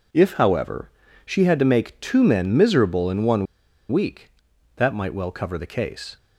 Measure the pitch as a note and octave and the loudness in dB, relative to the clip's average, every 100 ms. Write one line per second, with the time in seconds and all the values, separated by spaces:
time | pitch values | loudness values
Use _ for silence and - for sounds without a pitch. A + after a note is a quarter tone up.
0 | _ - F#3+ - A2+ E2 - G#1+ - _ | _ 2 2 2 2 2 -4 -10 -12 _
1 | _ _ - - F3+ D#3 C3+ A#2+ - _ | _ _ -6 0 2 4 4 2 0 _
2 | - C4 A#3 G#2 F2+ A#2+ A3+ D#3+ G2 F2+ | -2 2 4 2 2 2 2 2 2 0
3 | F2+ F#2+ A2+ A2+ F#2+ _ _ _ - D3+ | -2 -2 0 0 -2 _ _ _ -4 -4
4 | E3+ - _ _ _ _ _ - B2+ G#2 | -4 -10 _ _ _ _ _ -4 -2 -2
5 | F#2+ G2 F2+ - F2+ F2 D2+ - G2+ - | -6 -6 -8 -8 -8 -8 -8 -8 -8 -10
6 | - - _ | -18 -20 _